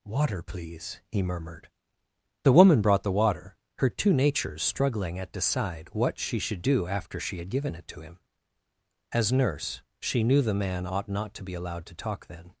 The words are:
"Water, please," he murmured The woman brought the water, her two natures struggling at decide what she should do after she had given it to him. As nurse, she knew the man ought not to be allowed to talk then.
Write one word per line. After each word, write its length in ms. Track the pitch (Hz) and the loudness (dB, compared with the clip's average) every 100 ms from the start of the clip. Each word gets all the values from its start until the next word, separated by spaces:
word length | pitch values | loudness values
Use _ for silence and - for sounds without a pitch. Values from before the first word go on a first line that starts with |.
"Water, 380 | 101 120 147 95 | -6 -2 -2 -2
please," 580 | - 95 85 82 - - _ | -8 -10 -10 -12 -14 -16 _
he 100 | 104 | -2
murmured 480 | 92 90 80 80 - _ _ _ _ _ _ _ | -2 -2 -6 -12 -18 _ _ _ _ _ _ _
The 80 | 139 | 6
woman 300 | 131 190 131 | 8 10 8
brought 220 | 101 98 | 6 4
the 80 | 101 | 2
water, 440 | 95 110 90 - _ _ - | 2 2 0 -8 _ _ -2
her 120 | 131 | -2
two 240 | - 208 | 2 2
natures 500 | 143 143 - - 78 | 4 2 0 -6 -4
struggling 560 | - - 139 113 87 90 | -4 0 -2 0 -4 -4
at 120 | 92 | -6
decide 580 | - - 135 101 85 - | -4 -2 -2 -4 -6 -8
what 240 | 104 127 - | -2 -2 -2
she 220 | - 113 | -4 -4
should 240 | - 95 | -4 -4
do 240 | 127 127 87 | 0 0 0
after 320 | 98 - - | -4 -4 -8
she 180 | - 90 | -6 -6
had 120 | 90 | -4
given 260 | 123 143 | -4 -4
it 120 | 82 - | -8 -12
to 120 | - | -14
him. 180 | 78 85 _ _ _ _ _ _ _ _ _ | -14 -18 _ _ _ _ _ _ _ _ _
As 200 | 120 110 | 0 2
nurse, 520 | 131 117 76 - - _ _ | 2 2 0 -8 -10 _ _
she 240 | - 120 | -2 0
knew 180 | 113 139 | 4 4
the 140 | 120 | 4
man 320 | 101 98 92 90 | 0 0 -2 -2
ought 200 | 95 101 | -4 -2
not 280 | 98 107 | -4 -4
to 80 | - | -8
be 100 | 92 | -8
allowed 320 | 87 87 87 | -6 -4 -6
to 80 | 85 | -10
talk 320 | 85 110 101 | -8 -6 -6
then. 240 | - 85 90 _ | -10 -16 -16 _